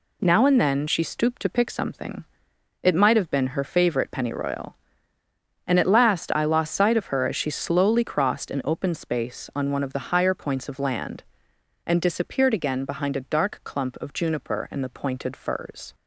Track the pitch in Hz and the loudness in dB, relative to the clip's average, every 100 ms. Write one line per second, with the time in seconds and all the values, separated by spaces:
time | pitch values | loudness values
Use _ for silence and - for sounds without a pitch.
0 | _ _ 180 180 277 269 151 139 151 - | _ _ 4 6 6 6 4 2 -2 -2
1 | 165 - 240 - - - 240 - - - | -2 0 -2 0 -2 0 -2 -2 -6 -6
2 | - - - _ _ _ _ _ 180 170 | -8 -8 -12 _ _ _ _ _ 2 4
3 | 208 233 180 139 131 139 139 180 180 139 | 4 4 2 0 0 -2 0 2 2 2
4 | - 139 123 - 69 - - _ _ _ | -2 -2 -4 -2 -4 -6 -10 _ _ _
5 | _ _ _ _ _ _ - 180 175 214 | _ _ _ _ _ _ 0 2 4 4
6 | 233 180 - 151 151 160 156 - 202 226 | 4 0 -2 -2 2 0 0 0 2 2
7 | - 135 131 135 151 - - 170 196 226 | 0 -2 -2 -2 -4 -6 -2 2 4 2
8 | 233 - 135 147 - 143 - 160 185 160 | 0 0 0 -2 -6 -4 -2 -2 -2 -4
9 | - 123 117 - - 143 139 139 139 139 | -4 -2 -2 -8 -8 -4 -2 -2 -2 -6
10 | - 175 185 190 147 135 - 131 139 113 | -2 0 2 0 -2 -2 -4 -4 -2 -2
11 | 73 - - _ _ _ _ _ - 175 | -6 -10 -16 _ _ _ _ _ -2 0
12 | 180 - - - 262 208 139 131 135 139 | 0 -2 -4 2 2 2 -2 -2 -4 -4
13 | 143 135 127 151 196 - - 143 127 - | -2 -4 -2 0 0 -4 -8 -4 -4 -6
14 | 143 - 165 156 - 104 - 139 131 - | -8 -4 -2 -2 -4 -6 -4 -6 -6 -4
15 | 135 131 127 - - - - - - _ | -4 -4 -6 -6 -6 -6 -6 -14 -20 _